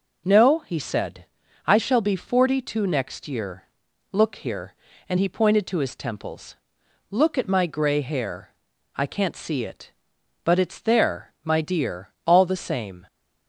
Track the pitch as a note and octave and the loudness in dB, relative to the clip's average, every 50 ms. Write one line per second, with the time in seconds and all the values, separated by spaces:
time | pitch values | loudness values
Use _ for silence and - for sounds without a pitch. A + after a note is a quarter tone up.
0 | _ _ _ _ _ F3 G3 G#3+ A#3 C4+ D#4 E4 - _ F3 D3+ - - - B2 | _ _ _ _ _ 4 6 6 8 6 4 2 -2 _ -6 -6 -6 -2 -2 -2
1 | G2+ F2 - - - _ _ _ _ _ _ _ _ - F#3 A3 - - C4 A#3 | -2 -4 -8 -14 -20 _ _ _ _ _ _ _ _ 2 2 2 2 2 0 0
2 | G3 G#3+ G3 F3+ - - B3 B3 B3+ B3+ C4+ C4+ B3 - - A3+ G#3 F#3 F3 C#3 | 2 0 -2 -2 -4 -2 2 2 2 2 2 -2 -4 -4 -4 -2 0 0 0 0
3 | B2 - - - - D3+ C#3 A#2 G#2 F#2+ F2 F2 _ _ _ _ _ _ _ _ | -2 -4 -10 -14 -10 -6 -6 -4 -4 -6 -8 -12 _ _ _ _ _ _ _ _
4 | _ _ - G3 A3 G#3+ - - - C3 G#2 F#2 F2+ F#2 _ _ _ _ - - | _ _ 2 2 2 2 0 -8 -6 -6 -6 -6 -8 -12 _ _ _ _ -20 -20
5 | _ - F3+ F3+ G3 F#3+ _ - A3+ G#3+ G#3+ G#3+ F#3+ - - E3 C#3 B2+ - - | _ -4 -2 0 0 -2 _ 2 2 4 4 2 0 -2 -2 -2 -2 -4 -6 -8
6 | - B2 G#2+ G2+ - F#2 E2 - - - - _ _ _ _ _ _ _ _ _ | -8 -8 -8 -6 -10 -10 -10 -10 -16 -20 -20 _ _ _ _ _ _ _ _ _
7 | _ _ G3 A3 D4 D#4+ - C#4 - - F#3+ F#3 F3+ E3 - D#3 D3+ D3 D3 D3+ | _ _ 0 0 0 2 2 -4 -2 0 0 0 0 -2 -2 -2 0 0 0 0
8 | C#3 B2 D#3 C3 A#2 G2 F2+ F2+ F2+ _ _ _ _ _ _ _ _ _ _ - | -2 -2 -4 -4 -4 -4 -8 -10 -14 _ _ _ _ _ _ _ _ _ _ -6
9 | C#3+ - - - G3+ E3+ - - - - D#3 C3 A2+ F#2+ - _ - - _ _ | -6 -4 -2 -4 -4 -4 -4 -8 -8 -6 -4 -4 -4 -6 -10 _ -20 -20 _ _
10 | _ _ _ _ _ _ _ _ _ D#3+ F3 F3 F#3 - - - _ A3 A#3 A#3+ | _ _ _ _ _ _ _ _ _ 2 2 2 2 -2 -6 -6 _ 2 2 4
11 | D3+ G2+ F2 E2+ - _ _ _ _ D#3+ D#3 D#3+ D#3 - F#3 E3 C3+ G#2+ F2+ F2+ | 2 2 -2 -6 -12 _ _ _ _ 0 0 0 0 -2 -2 -2 -2 -2 -4 -8
12 | F#2+ _ _ _ _ - F3 F#3 F#3+ E3 F#3 F#3 - - D#3 B2 A2 G2 F2+ F2+ | -12 _ _ _ _ 4 6 6 6 4 -2 -6 -4 -6 -6 -6 -6 -8 -12 -16
13 | F#2 _ _ _ _ _ _ _ _ | -20 _ _ _ _ _ _ _ _